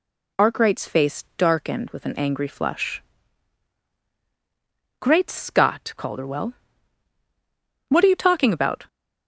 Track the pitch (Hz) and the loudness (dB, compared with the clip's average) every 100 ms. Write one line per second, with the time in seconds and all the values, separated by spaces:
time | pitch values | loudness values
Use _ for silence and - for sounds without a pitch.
0 | _ _ _ - 214 233 220 - - 165 | _ _ _ 2 2 4 0 0 -2 0
1 | 147 - - - 170 160 - 131 135 - | 0 -2 -16 0 2 2 -2 -6 -8 -8
2 | - - 143 139 143 - 69 - - - | -8 -4 -4 -2 -6 -4 -6 -4 -8 -10
3 | _ _ _ _ _ _ _ _ _ _ | _ _ _ _ _ _ _ _ _ _
4 | _ _ _ _ _ _ _ _ _ _ | _ _ _ _ _ _ _ _ _ _
5 | 247 330 - - - - 139 - - - | 2 2 0 -10 -2 2 2 0 -14 -10
6 | 131 117 135 143 208 - _ _ _ _ | -8 -8 -8 -6 -6 -10 _ _ _ _
7 | _ _ _ _ _ _ _ _ _ 320 | _ _ _ _ _ _ _ _ _ 4
8 | 392 370 359 349 240 165 139 - - _ | 4 4 2 2 2 2 -2 -4 -14 _
9 | _ _ | _ _